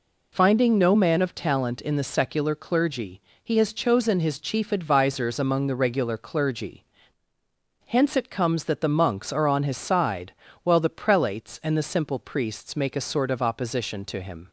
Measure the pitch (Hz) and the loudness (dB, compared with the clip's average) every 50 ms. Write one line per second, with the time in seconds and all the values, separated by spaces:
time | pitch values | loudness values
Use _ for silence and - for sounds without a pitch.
0 | _ _ _ _ _ _ _ - 185 196 220 220 254 233 226 202 180 180 202 220 | _ _ _ _ _ _ _ 4 6 6 6 6 4 4 4 4 6 6 6 4
1 | 196 170 165 165 185 180 - - - 165 139 135 131 120 120 - - 147 147 143 | 4 4 4 2 0 -2 -4 -4 -2 0 0 0 0 -2 -4 -4 -4 -2 -2 -2
2 | 135 - - - 135 - - 156 143 151 151 _ - - 175 165 170 165 135 123 | -2 -2 0 -2 -2 0 -2 -2 -2 -2 -4 _ -4 -2 0 0 0 0 -2 -6
3 | 110 92 92 - _ _ _ _ _ - 226 220 220 214 - - - 240 240 254 | -8 -8 -10 -18 _ _ _ _ _ 0 2 2 2 0 -2 -4 0 2 2 2
4 | 220 226 196 180 160 160 143 - - - - 220 214 - 208 190 170 151 147 135 | 2 2 0 2 0 -2 -2 -4 -8 -4 -2 -2 -2 -2 -4 -4 0 2 2 4
5 | 135 139 135 - 123 117 117 - 135 135 135 139 139 139 131 123 131 127 120 135 | 4 2 0 -2 -4 -4 -2 -2 -2 -2 0 0 -2 -2 0 0 0 0 0 -2
6 | 123 117 113 110 - - - 156 143 139 120 - 110 87 - - _ _ _ _ | -2 -2 -4 -6 -8 -6 -4 -2 -2 -2 -2 -4 -8 -10 -10 -14 _ _ _ _
7 | _ _ _ _ _ _ _ _ _ _ _ _ _ _ _ _ _ _ - 240 | _ _ _ _ _ _ _ _ _ _ _ _ _ _ _ _ _ _ 2 2
8 | 285 277 - 269 240 _ - - 180 165 165 160 - - 151 - - 147 147 160 | 2 4 2 -2 -2 _ -2 0 0 2 2 0 0 -2 -2 0 0 0 2 2
9 | 165 139 101 98 - - 135 147 156 147 139 143 143 143 127 - - - 190 180 | 2 2 0 -4 -8 -6 -2 0 0 2 2 0 0 -2 -4 -6 -2 0 0 0
10 | 156 117 98 90 92 101 _ _ _ - - _ _ 175 170 165 156 160 _ - | 2 0 -2 -6 -8 -14 _ _ _ -20 -20 _ _ 2 2 2 2 0 _ -4
11 | - - 202 180 139 107 98 113 _ - - - - 160 156 156 139 - - 175 | 0 2 2 4 2 0 -2 -6 _ -14 -20 -8 -4 -2 0 0 -2 -2 -2 -4
12 | 151 - 139 123 _ - - 147 123 110 107 - - - - 151 139 135 - 139 | -2 -2 -4 -6 _ -6 -4 -2 -2 -2 -4 -8 -14 -10 -4 -4 -4 -2 -4 -6
13 | - - - 151 135 127 131 123 131 117 113 - 131 113 - 123 107 - - 98 | -8 -4 -2 -2 0 0 -2 0 0 -2 -2 -2 -6 -4 -2 -4 -4 -4 -8 -8
14 | 98 - - 98 92 95 87 82 87 - | -8 -8 -8 -8 -8 -8 -12 -12 -14 -16